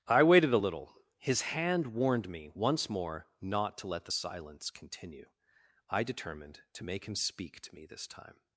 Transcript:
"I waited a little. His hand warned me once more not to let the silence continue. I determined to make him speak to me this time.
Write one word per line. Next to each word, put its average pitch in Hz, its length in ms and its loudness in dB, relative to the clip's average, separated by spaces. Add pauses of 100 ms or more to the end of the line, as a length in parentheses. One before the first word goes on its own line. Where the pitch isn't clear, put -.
"I 123 160 8
waited 160 300 8
a 117 40 6
little. 90 380 0 (240)
His 131 240 0
hand 165 460 0
warned 117 400 2
me 78 260 -10
once 127 340 0
more 87 400 -4 (140)
not 104 360 -2
to 101 100 -10
let 85 180 -6
the 95 60 -8
silence 78 600 -8
continue. - 600 -16 (600)
I 104 140 0
determined 76 580 -10 (120)
to - 100 -14
make 92 240 -6
him 104 80 -6
speak - 460 -8
to - 120 -18
me 78 120 -18
this - 220 -14
time. - 340 -20 (160)